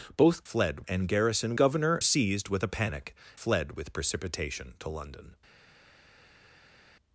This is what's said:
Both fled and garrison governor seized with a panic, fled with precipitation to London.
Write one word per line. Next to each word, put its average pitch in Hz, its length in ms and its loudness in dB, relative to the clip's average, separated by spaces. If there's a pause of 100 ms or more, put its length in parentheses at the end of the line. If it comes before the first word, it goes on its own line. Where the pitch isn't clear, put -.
(180)
Both 165 280 6
fled 78 460 -2
and 92 200 0
garrison 110 480 0
governor 151 480 4
seized 101 480 2
with 98 140 0
a 104 60 -2
panic, 98 460 -4 (200)
fled 82 420 -2
with - 160 -8
precipitation 78 880 -6
to 80 100 -8
London. 73 460 -12 (1800)